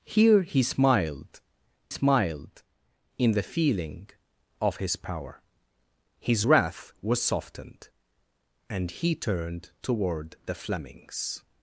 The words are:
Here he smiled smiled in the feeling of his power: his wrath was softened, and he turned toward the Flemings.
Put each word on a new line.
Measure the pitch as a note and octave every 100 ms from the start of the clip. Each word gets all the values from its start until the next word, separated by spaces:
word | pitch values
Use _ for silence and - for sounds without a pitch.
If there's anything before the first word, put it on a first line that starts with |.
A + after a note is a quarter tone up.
Here | - G#3+ A3+ G#3+
he | F3 C3
smiled | B2 - C3 A#2 D#2+ C#2+ - - _ _ _ _ _
smiled | - C#3 C3+ F2+ D2+ D2+ - _ _ _ _ _ -
in | A#2+
the | G#2
feeling | - E3 D#3 G2+ D#2+ D#2+ G2 _ _ _ _ _
of | G#2+ -
his | F#2+
power: | - - E2+ C2+ - _ _ _ _ _ _ _ _
his | - A2
wrath | G#2 D3+ E2+ - - _
was | G#2+ A#2+
softened, | - F2 - - - - - _ _ _ _ _ _ _ _
and | G2+ F2+
he | - E3+ D#3+
turned | - F2+ E2+ E2+ - _
toward | - A2+ F#2 D#2+ D#2+ - -
the |
Flemings. | F2+ - F#2 C2+ - - - - - _ _